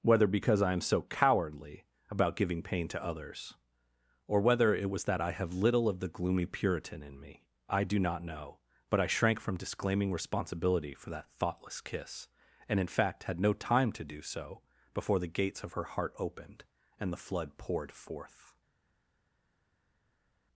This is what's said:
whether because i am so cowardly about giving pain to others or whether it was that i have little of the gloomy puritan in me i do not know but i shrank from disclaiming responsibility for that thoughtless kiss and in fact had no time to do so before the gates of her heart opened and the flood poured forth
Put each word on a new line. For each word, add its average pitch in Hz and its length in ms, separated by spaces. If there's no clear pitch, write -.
whether 110 220
because 101 380
i 92 100
am 90 80
so 87 220
cowardly 78 800
about 95 260
giving 85 280
pain 87 240
to - 160
others 80 500
or 104 160
whether 117 320
it 98 160
was 98 140
that 92 180
i 85 100
have 85 220
little 117 340
of 95 120
the 92 80
gloomy 90 400
puritan 85 560
in 69 160
me 76 300
i 98 140
do 101 160
not 85 240
know 76 360
but 101 100
i 92 60
shrank 113 340
from 95 180
disclaiming 98 540
responsibility 87 840
for - 160
that 78 200
thoughtless - 500
kiss - 480
and 101 120
in 92 80
fact - 360
had 87 160
no 104 140
time 123 380
to - 120
do 76 200
so - 380
before 101 240
the 90 80
gates 98 360
of 90 100
her - 100
heart - 340
opened - 460
and 92 140
the 85 40
flood 82 400
poured 78 340
forth - 640